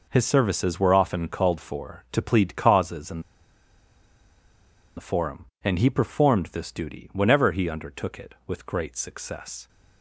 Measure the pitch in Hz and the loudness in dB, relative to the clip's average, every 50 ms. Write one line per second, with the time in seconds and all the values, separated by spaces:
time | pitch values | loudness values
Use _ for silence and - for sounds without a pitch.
0 | _ _ - 127 117 - - 139 120 104 90 - - 90 82 - 98 92 95 95 | _ _ 0 0 2 4 2 2 2 2 0 0 -2 -2 0 2 4 6 6 6
1 | 92 - - 87 85 80 - - 95 90 85 80 - - - 71 73 71 - - | 4 2 -2 -4 -4 -6 -2 0 0 0 0 -2 -6 -10 -10 -10 -10 -12 -16 -20
2 | _ _ - - - - 120 113 101 90 - - - 117 104 95 87 - 90 78 | _ _ -4 -4 -2 2 2 2 2 2 -2 2 4 4 6 6 2 0 -8 -12
3 | 73 - 87 82 80 _ _ _ _ _ _ _ _ _ _ _ _ _ _ _ | -10 -10 -10 -10 -10 _ _ _ _ _ _ _ _ _ _ _ _ _ _ _
4 | _ _ _ _ _ _ _ _ _ _ _ _ _ _ _ _ _ _ _ - | _ _ _ _ _ _ _ _ _ _ _ _ _ _ _ _ _ _ _ -18
5 | - - 101 87 82 73 69 - - - _ _ - 104 95 92 110 135 - - | -8 -4 -2 -2 -2 -2 -6 -12 -20 -20 _ _ -4 -2 0 2 0 2 2 0
6 | 113 - - - 147 143 123 101 82 - - 82 - - _ - 82 73 - - | -2 -2 0 2 4 4 4 2 0 -2 -6 -8 -8 -8 _ -8 -8 -8 -10 -14
7 | - - - 95 101 107 135 143 135 101 82 98 90 82 80 78 - 73 - - | -18 -10 -2 0 4 4 4 4 4 2 2 0 -2 -2 -4 -6 -10 -12 -10 -8
8 | - 98 - - - - - _ _ - 92 - - - - 90 80 - - - | -8 -8 -8 -10 -18 -18 -20 _ _ -10 -10 -10 -8 -6 -6 -4 -6 -6 -8 -12
9 | - - _ - - - 78 76 - - - - - _ _ _ _ _ _ _ | -12 -12 _ -14 -12 -12 -12 -12 -12 -16 -16 -18 -18 _ _ _ _ _ _ _